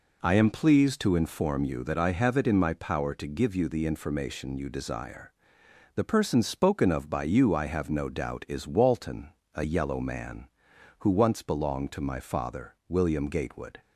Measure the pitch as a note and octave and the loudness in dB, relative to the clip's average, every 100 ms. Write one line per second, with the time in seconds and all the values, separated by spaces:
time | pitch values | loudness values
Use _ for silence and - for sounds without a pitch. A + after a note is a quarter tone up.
0 | _ _ E2+ G2+ A2 - D#3+ C#3+ C#3 C3 | _ _ 2 4 4 2 4 6 4 2
1 | G#2 F2 D#2+ - D#2+ C#2 C#2 B1+ B1+ D#2+ | 2 2 0 -2 -2 0 -2 -4 -4 0
2 | F2 E2+ B2 C3 B2 G2 E2 E2 - D#2 | 0 2 0 2 2 4 2 0 -4 -2
3 | C#2+ C#2+ D2 D2+ A#2+ F#2 D#2+ D#2+ D#2+ D#2 | -2 -4 -8 -2 0 0 -2 0 -2 -2
4 | D#2+ D2 C2 - C2 C2+ C2+ C2+ C#2 A#1 | -4 -4 -4 -8 -8 -8 -6 -8 -6 -8
5 | B1 - - _ _ _ _ - _ - | -8 -14 -20 _ _ _ _ -20 _ -6
6 | - A3 G3+ C3 G#2 - F#3 G#3 G2+ D2+ | 0 0 4 2 2 2 0 4 2 2
7 | D2 C#2+ D2 A2 B2+ D#2 D2 D#2 C#2 D2 | -2 -4 2 4 4 2 -2 -4 -4 -4
8 | C2+ C2 B1 B1 - C#2 D2+ D#2 B2+ B2 | -4 -6 -6 -8 -8 -8 -2 2 4 2
9 | - A#1 D2+ _ _ - D#2 E2 C#2+ C2 | -4 -12 -14 _ _ -6 -2 0 -2 -2
10 | B1+ B1 A#1+ A1+ B1+ _ _ - - _ | -4 -6 -10 -14 -18 _ _ -20 -20 _
11 | G#2 F#2 A2+ A2 - D2+ D2 C2+ C#2 - | 2 4 4 2 -4 -2 -2 -2 -6 -6
12 | C#2 B1+ - D2+ A#1+ C2 B1 _ _ F2 | -6 -6 -4 -4 -4 -8 -14 _ _ 0
13 | F2 D2+ C#2+ D#2 B1+ - A#1+ - _ | 2 0 -2 -4 -6 -10 -14 -16 _